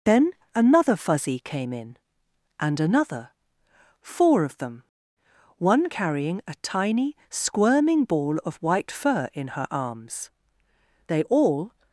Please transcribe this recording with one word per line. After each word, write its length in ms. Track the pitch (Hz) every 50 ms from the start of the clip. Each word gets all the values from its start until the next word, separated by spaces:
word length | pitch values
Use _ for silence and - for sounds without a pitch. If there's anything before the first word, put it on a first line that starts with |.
| _
Then 280 | 214 214 247 294 349 - _ _ _ _
another 400 | 233 233 247 294 330 330 - 220
Fuzzy 440 | - - - 160 190 - 147 131 127
came 320 | _ - - 139 127 123
in, 260 | 123 120 113 113 117 _ _ _ _ _ _ _ _ _ _ _ _ -
and 200 | 151 151 147 147
another; 500 | 156 160 214 285 302 - 151 120 113 - _ _ _ _ _ _ _ _ _ _ _ _ _ _
four 420 | _ - - - 349 339 294 196 156
of 140 | 131 -
them, 240 | _ 135 123 117 120 _ _ _ _ _ _ _ _ _ _ _ _ _ _ _ _
one 300 | 170 180 220 277 349 339
carrying 520 | - - 202 160 147 143 143 156 180 202 _
a 80 | - 147 _ -
tiny, 520 | - - 190 196 208 220 233 262 294 294 _ _ _
squirming 760 | - - - - - 214 208 226 262 294 294 320 330 311 262
ball 340 | - 170 151 143 147 151 156 -
of 140 | 170 151 - 165
white 260 | 160 180 196 - -
fur 400 | - - - 285 262 180 131 - _
in 140 | 147 135 131 -
her 140 | 151 135 -
arms. 640 | 147 139 131 123 117 113 113 113 - - - - _ _ _ _ _ _ _ _ _ _ _ _ _ _ _ -
They 140 | 165 156 160
all 500 | - 240 294 302 196 143 139 175 233 _ _ _ _